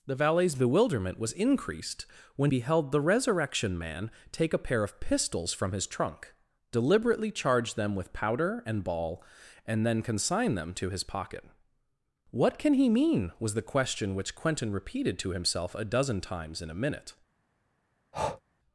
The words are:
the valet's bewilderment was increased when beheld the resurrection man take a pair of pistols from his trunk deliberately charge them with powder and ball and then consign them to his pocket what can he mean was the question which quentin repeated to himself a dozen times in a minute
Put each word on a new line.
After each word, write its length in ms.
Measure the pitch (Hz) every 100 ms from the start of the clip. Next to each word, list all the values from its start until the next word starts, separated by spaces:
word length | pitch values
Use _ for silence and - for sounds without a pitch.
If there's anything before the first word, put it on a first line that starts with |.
| -
the 80 |
valet's 400 | 135 151 170 180
bewilderment 640 | 135 123 156 247 127 92 -
was 140 | 113
increased 720 | 170 240 277 - 80 - - - - -
when 160 | - 143
beheld 440 | 131 120 160 139
the 120 | 147
resurrection 720 | 151 226 262 185 147 - 107 87
man 340 | 82 78 110 - -
take 220 | - 165
a 100 | 175
pair 180 | - 117
of 160 | 101 -
pistols 540 | - 277 - 95 85
from 200 | - 98
his 140 | 98 -
trunk 460 | - 147 - - _ _ _ _
deliberately 600 | 120 123 214 233 - 220
charge 440 | - 143 123 117
them 200 | - 104
with 180 | 101 -
powder 480 | - 107 120 170 233
and 200 | 110 107
ball 380 | 90 85 82 85 - - - - -
and 180 | 110
then 160 | 113 113
consign 540 | 110 107 - 190 240
them 180 | 101 78
to 140 | 90 92
his 160 | 95
pocket 400 | - 98 90 - - _ _ _ _ _ _ _ _
what 280 | 117 196 -
can 160 | 302
he 140 | 269 262
mean 440 | 226 320 220 87 -
was 140 | 110
the 160 | 107 -
question 460 | 139 127 - 101
which 200 | 95 95
quentin 380 | - 165 156 113
repeated 460 | 98 - 262 233 90
to 120 | 95
himself 440 | 87 85 87 87
a 100 | -
dozen 380 | 104 117 135 98
times 400 | - 90 80 80
in 80 | 80
a 100 | 85
minute 360 | 143 - - - _ _ _ _ _ _ _ _ _ - - - _ _ _